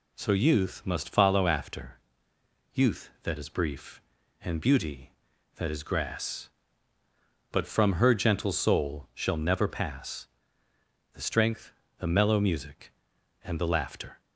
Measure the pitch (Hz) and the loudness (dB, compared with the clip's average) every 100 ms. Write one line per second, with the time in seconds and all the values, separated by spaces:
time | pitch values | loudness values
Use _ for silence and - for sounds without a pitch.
0 | _ - - 98 135 123 95 - 92 85 | _ -6 0 2 4 2 0 -6 -4 -4
1 | - - 98 98 90 76 - - 65 - | 0 4 6 4 2 0 -4 -12 -12 -18
2 | _ _ _ _ _ _ _ - 131 - | _ _ _ _ _ _ _ 0 0 0
3 | - _ - 73 71 - 80 69 - - | -14 _ -6 -6 -6 -2 -2 -4 -14 -20
4 | _ _ _ _ 92 82 120 139 78 67 | _ _ _ _ -6 -2 2 2 0 -8
5 | 67 _ _ _ _ - 82 76 73 85 | -16 _ _ _ _ -6 -4 -4 -2 -2
6 | 69 - - - - _ _ _ _ _ | -2 -8 -10 -10 -14 _ _ _ _ _
7 | _ _ _ _ _ 98 90 - 104 82 | _ _ _ _ _ -4 0 2 2 4
8 | 123 113 117 98 101 - - 90 71 73 | 2 4 2 0 -2 -2 2 2 0 -6
9 | - - - 80 80 92 101 - 85 67 | -12 -6 -2 0 0 2 0 -2 -6 -6
10 | - - - _ _ _ _ _ _ _ | -12 -14 -16 _ _ _ _ _ _ _
11 | _ - - 113 113 113 - _ _ _ | _ -10 -2 2 2 -2 -12 _ _ _
12 | 87 90 104 107 101 80 73 - - _ | 0 4 4 4 2 0 -6 -16 -20 _
13 | _ _ _ _ - 82 85 82 69 - | _ _ _ _ -6 -2 0 0 -2 -10
14 | - - _ | -16 -18 _